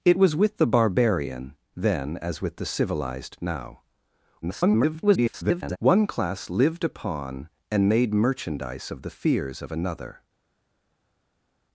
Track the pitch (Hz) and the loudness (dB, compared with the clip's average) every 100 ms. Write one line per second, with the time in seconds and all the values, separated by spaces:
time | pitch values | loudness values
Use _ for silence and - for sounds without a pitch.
0 | 175 185 190 151 202 _ 139 120 113 92 | 4 4 4 4 0 _ 2 4 4 4
1 | 117 87 67 64 65 - _ - 104 80 | 2 2 -2 -6 -10 -14 _ -2 0 0
2 | 67 82 87 85 90 - 90 - 98 82 | -2 -4 -6 -4 -6 -6 -8 -2 -2 -2
3 | 67 64 67 - 87 76 58 57 _ _ | -4 -8 -12 -8 -6 -4 -8 -16 _ _
4 | _ _ _ _ 85 - 190 156 151 156 | _ _ _ _ -8 0 2 4 2 0
5 | 202 185 120 - 85 175 71 87 117 196 | 2 4 2 0 -2 -2 -4 0 4 4
6 | 208 - 90 98 - 92 147 165 160 - | 2 -2 -4 -4 -4 2 2 2 -6 -4
7 | 98 76 67 67 73 _ _ 104 98 113 | -6 -6 -6 -10 -12 _ _ 2 4 4
8 | 123 104 120 131 - 71 65 65 - 69 | 2 2 0 -2 -4 -4 -6 -8 -10 -10
9 | 67 - 160 117 69 69 67 80 90 76 | -10 -4 0 0 -2 -8 -6 -4 -4 -4
10 | 60 - _ _ _ _ _ _ _ _ | -10 -14 _ _ _ _ _ _ _ _
11 | _ _ _ _ _ _ _ | _ _ _ _ _ _ _